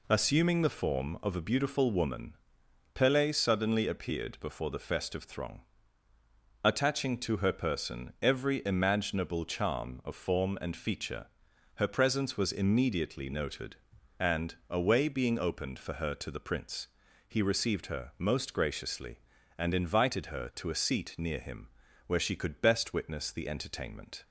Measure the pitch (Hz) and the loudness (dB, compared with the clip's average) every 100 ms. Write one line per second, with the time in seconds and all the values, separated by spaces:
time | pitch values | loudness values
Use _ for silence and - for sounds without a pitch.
0 | - 107 - 147 175 170 156 - 82 67 | 2 2 4 4 4 4 2 2 0 0
1 | 69 85 104 87 85 127 135 139 131 92 | -2 -2 -2 -2 0 0 2 2 4 4
2 | 76 58 57 - _ _ _ _ _ - | 2 -2 -10 -16 _ _ _ _ _ 2
3 | 131 147 147 147 - 107 110 113 107 - | 4 6 2 0 2 2 4 2 2 -2
4 | - 71 57 - 76 - 78 73 - 82 | -4 -4 -4 -6 -10 -4 -4 -4 -2 -2
5 | - 80 - - 60 53 _ _ _ _ | -2 -8 -10 -8 -8 -10 _ _ _ _
6 | _ _ _ _ _ _ 107 - 143 - | _ _ _ _ _ _ 4 4 0 0
7 | 135 123 - 104 98 - 85 71 - 60 | -2 -2 0 2 2 2 -2 -2 -4 -8
8 | 64 - 117 131 135 135 98 92 95 104 | -10 2 2 4 0 0 0 2 4 2
9 | 98 98 85 85 82 - 101 64 58 64 | 0 -2 0 -2 -2 -2 0 0 -4 -8
10 | - - - 90 95 98 87 82 - 101 | -10 -6 0 2 2 0 -4 -4 -4 -4
11 | - 57 - _ _ _ _ - 101 - | -6 -8 -10 _ _ _ _ -2 -2 4
12 | 131 135 135 - 95 98 98 113 131 92 | 2 2 -2 0 -2 2 4 4 4 2
13 | 71 - 67 71 71 - 55 - _ - | -2 -4 -6 -4 -4 -6 -12 -14 _ -20
14 | _ _ 90 82 82 - _ 90 90 120 | _ _ 0 2 -2 -8 _ 0 4 4
15 | 151 135 123 117 87 - 67 64 - 76 | 4 0 2 2 0 -2 -8 -8 -8 -4
16 | 76 71 - 67 - 85 - - - _ | -4 -4 -6 -8 -4 -4 -4 -12 -12 _
17 | _ _ _ 113 98 95 120 98 - 69 | _ _ _ 0 2 2 0 -2 -2 -8
18 | 62 - 92 127 - - 78 - - - | -8 -2 0 0 -2 0 0 0 -8 -8
19 | 62 58 _ _ _ - 85 90 85 104 | -10 -14 _ _ _ -4 0 0 2 2
20 | 127 95 78 71 60 - 85 78 - 120 | 2 0 -6 -6 -6 -6 -4 -2 0 -2
21 | - - 82 71 - 57 52 - - - | -2 -4 -4 -4 -6 -12 -14 -20 -20 -20
22 | - 87 - 87 85 73 113 113 - 85 | -2 0 0 -2 -4 4 4 4 0 -4
23 | - 76 - - - 73 78 - 60 52 | -4 -8 -6 -6 -6 -6 -6 -8 -8 -10
24 | 50 - - | -14 -16 -16